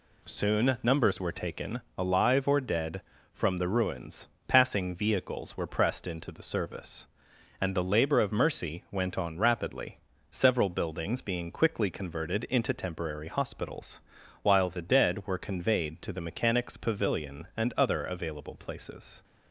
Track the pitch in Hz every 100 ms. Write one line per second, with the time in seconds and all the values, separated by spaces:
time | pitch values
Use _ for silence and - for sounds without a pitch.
0 | _ _ - - 104 107 127 123 117 143
1 | 113 - 87 - 90 - 85 - - -
2 | 92 92 110 135 135 143 123 85 80 78
3 | _ - _ - 104 92 90 113 98 65
4 | 55 - - _ - 131 127 101 92 87
5 | 104 101 - - 82 - 104 - 92 -
6 | 90 82 - 80 - 101 85 - - -
7 | - _ _ - - - 95 95 92 104
8 | 143 131 104 110 151 - 82 80 _ 98
9 | 92 98 85 80 113 120 85 64 58 -
10 | _ _ _ - 127 127 101 92 82 80
11 | 82 123 - 87 85 - 160 - 101 -
12 | 92 80 80 101 - 123 117 - 90 80
13 | 82 76 78 - 135 - 82 - - -
14 | - - - - 104 98 92 90 85 131
15 | 98 95 98 92 - 95 92 104 78 78
16 | - 90 85 - 117 120 - - - 101
17 | 101 98 73 71 87 - 113 - 123 82
18 | 73 90 85 73 - - - 78 - -
19 | - - _ _ _